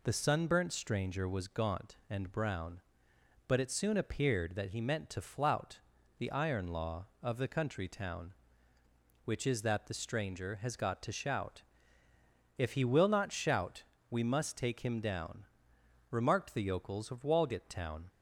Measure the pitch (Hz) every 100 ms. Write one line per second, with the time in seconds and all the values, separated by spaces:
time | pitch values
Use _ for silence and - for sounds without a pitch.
0 | - - - 151 165 175 175 - - 104
1 | 95 92 92 95 92 - 110 92 - -
2 | _ 98 90 107 110 90 85 87 _ _
3 | _ _ _ _ - 127 131 - 202 208
4 | - - 143 101 85 90 95 110 117 156
5 | - - - - 147 120 - - _ _
6 | _ _ 120 135 160 120 90 82 82 82
7 | 98 _ 123 120 131 - 147 - 92 -
8 | 95 85 85 - _ _ _ _ _ _
9 | _ _ - 110 135 120 110 104 - -
10 | - 117 98 90 92 95 123 - 101 90
11 | - - 143 120 - - - _ _ _
12 | _ _ _ _ _ - 127 139 123 139
13 | 196 208 196 - 165 117 90 - - _
14 | _ 120 117 139 151 - 123 117 123 113
15 | 107 92 80 101 - _ _ _ - _
16 | _ 120 123 190 - 120 98 92 - 101
17 | 107 120 139 165 156 - - - 82 78
18 | 87 _